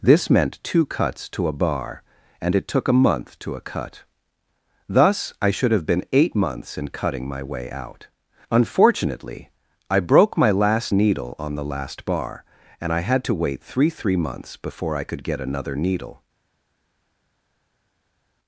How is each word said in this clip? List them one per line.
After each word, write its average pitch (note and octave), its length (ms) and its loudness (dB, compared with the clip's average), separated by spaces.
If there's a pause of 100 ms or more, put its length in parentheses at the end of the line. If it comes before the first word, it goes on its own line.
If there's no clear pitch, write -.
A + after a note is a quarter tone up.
This D#3+ 280 6
meant D#2+ 320 4
two E3 240 0
cuts - 420 -4
to F2+ 180 -2
a D#2 60 -2
bar, C#2+ 480 -2 (400)
and F2+ 140 0
it G2 120 0
took - 200 -2
a B2+ 120 4
month E2 380 0
to - 160 -8
a C2 80 -8
cut. - 400 -10 (880)
Thus D3+ 420 2 (120)
I G2+ 80 4
should A2+ 200 0
have F#2 140 2
been F2 260 0
eight C#3+ 240 2
months C#2 400 -2
in C#2+ 120 -6
cutting C2+ 400 -4
my C#2 160 -6
way C2 260 -8
out. B1 380 -12 (420)
Unfortunately, A2+ 1000 2 (400)
I G2 80 4
broke C#3 400 4
my B2+ 100 6
last G#2 440 2
needle F2 440 2
on D2+ 200 -6
the D2 80 -6
last C#2 400 -8
bar, C#2 400 -4 (340)
and E2 140 -2
I E2+ 80 0
had B2+ 240 0
to A#2 100 0
wait D#2 260 -2
three D3 280 0
three G2 280 0
months C2+ 380 -4
before D#2 400 -6
I D2 80 -4
could C#2+ 200 -8
get D2+ 180 -4
another C2+ 340 -4
needle. D2 480 -4 (2250)